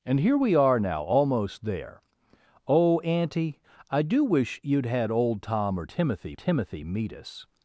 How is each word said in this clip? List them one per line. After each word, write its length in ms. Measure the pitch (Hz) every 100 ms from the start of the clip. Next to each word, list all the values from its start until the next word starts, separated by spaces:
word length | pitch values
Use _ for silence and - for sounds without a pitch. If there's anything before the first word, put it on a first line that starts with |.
"And 140 | - 135
here 180 | 185 285
we 180 | 254
are 240 | 160 135 123
now 240 | 98 80
almost 600 | 78 127 143 123 101 -
there. 360 | 110 90 60 - _ _ _ _ _ _ -
Oh, 320 | 151 170 170
auntie, 580 | 165 170 165 165 165 - _ - -
I 120 | 139
do 220 | 156 254
wish 360 | 277 151 123 -
you'd 220 | 143 143
had 260 | 117 127 110
Old 300 | 113 120 107
Tom 380 | - 113 101 92
or 60 |
Timothy 540 | 80 - 165 101 82
Timothy 520 | - - 156 98 78
meet 280 | 80 98 107
us!" 340 | 69 - - - _